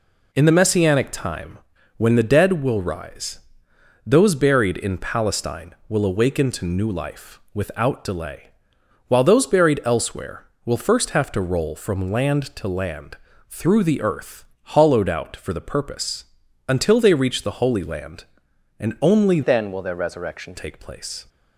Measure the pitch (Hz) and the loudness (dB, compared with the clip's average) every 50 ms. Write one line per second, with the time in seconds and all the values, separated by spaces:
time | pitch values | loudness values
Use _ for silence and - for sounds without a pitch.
0 | _ _ _ _ _ _ _ 135 147 160 160 175 190 - - 185 165 156 147 135 | _ _ _ _ _ _ _ 4 6 6 6 6 4 4 2 2 4 4 4 2
1 | 107 - - - - 87 80 - - - - - _ _ _ _ _ _ _ - | 0 -4 -8 -8 -8 -8 -8 -8 -12 -16 -18 -20 _ _ _ _ _ _ _ 0
2 | 107 117 117 120 117 104 131 151 185 190 190 156 135 131 113 101 87 85 76 90 | 2 4 4 4 4 4 4 4 6 4 0 -2 -2 -2 -2 -2 -2 -4 -6 -8
3 | 90 82 - - - - - - _ - - - _ _ _ _ _ _ _ _ | -12 -18 -16 -14 -14 -14 -14 -16 _ -20 -20 -20 _ _ _ _ _ _ _ _
4 | _ 110 127 160 202 220 165 127 143 139 139 131 110 92 82 - - 101 92 85 | _ 4 4 6 6 4 2 2 2 2 4 4 2 0 -2 -4 -4 -4 -4 -4
5 | - - - 117 110 101 - - - 78 78 82 80 - - _ _ _ 107 107 | -8 -6 -4 -2 -2 -2 -4 -4 -8 -8 -10 -10 -14 -18 -20 _ _ _ -2 0
6 | 104 95 92 101 117 143 143 - 139 127 - - - 87 90 92 107 110 95 82 | 0 0 2 2 0 0 2 0 -2 -2 -2 -4 -4 -4 -2 -2 -2 -2 -4 -6
7 | 73 73 - - - - - _ _ _ _ 104 101 - - - 113 131 - - | -8 -10 -12 -16 -20 -20 -20 _ _ _ _ -8 -8 -6 -4 -2 -2 -2 -2 -4
8 | - - 98 85 82 73 - - - _ _ _ _ _ _ _ _ _ _ _ | -8 -8 -8 -6 -8 -10 -12 -16 -20 _ _ _ _ _ _ _ _ _ _ _
9 | _ _ 123 123 131 160 208 262 262 - 208 185 175 160 147 139 - 120 120 113 | _ _ 2 4 4 4 4 4 2 0 2 2 4 2 2 0 0 0 0 0
10 | - - - - - - - - _ _ _ _ _ 117 120 117 - - 226 247 | 0 -4 -8 -12 -12 -12 -14 -18 _ _ _ _ _ -4 -4 -2 2 0 0 0
11 | - - - 160 139 - - 110 92 85 90 85 80 76 76 - - - 101 95 | 0 -2 -2 -2 -2 0 -4 -4 -2 -2 -2 -2 -2 -4 -8 -8 -6 -4 -4 -2
12 | 95 92 101 120 135 143 143 147 135 - _ - - 98 90 92 95 87 76 73 | -2 -2 -2 -2 0 0 0 -2 -2 -6 _ -8 -6 -6 -4 -4 -4 -6 -6 -10
13 | 73 73 - - - _ _ _ _ _ - - - 156 202 226 190 165 143 - | -14 -18 -20 -20 -20 _ _ _ _ _ -18 -2 0 2 2 4 2 2 0 0
14 | - 107 73 - - - - - - _ _ _ _ - - 151 156 156 135 113 | -2 -4 -4 -4 -12 -18 -20 -20 -20 _ _ _ _ 0 4 6 6 6 6 4
15 | 98 90 82 78 67 - - - - - 87 - - - - 143 139 - - - | 2 0 -2 -4 -6 -10 -16 -12 -8 -8 -8 -6 -8 -4 -4 -4 -4 -4 -10 -10
16 | - - - - - _ _ _ _ _ _ _ _ - 131 131 - - 214 247 | -8 -8 -8 -10 -14 _ _ _ _ _ _ _ _ -2 -2 0 2 2 4 6
17 | 233 208 175 135 131 123 - - - 104 - - 120 131 123 98 80 80 78 73 | 6 4 4 4 2 -2 -2 -4 -6 -8 -2 0 0 0 0 -2 -4 -6 -8 -10
18 | 69 - 78 - - _ _ _ _ _ _ _ _ _ _ _ - 113 - - | -10 -14 -18 -20 -20 _ _ _ _ _ _ _ _ _ _ _ -6 -6 -4 0
19 | - 165 214 214 208 196 180 156 139 151 127 113 107 101 95 95 90 92 87 87 | 2 4 4 4 4 4 2 2 2 2 0 0 0 -4 -8 -6 -6 -6 -4 -4
20 | 87 85 - 90 87 82 78 - - - 92 - - 80 - _ - - 65 - | -4 -6 -6 -8 -10 -10 -10 -10 -16 -16 -16 -12 -14 -14 -14 _ -16 -16 -16 -14
21 | - - - - - _ _ _ _ _ _ | -14 -14 -14 -14 -16 _ _ _ _ _ _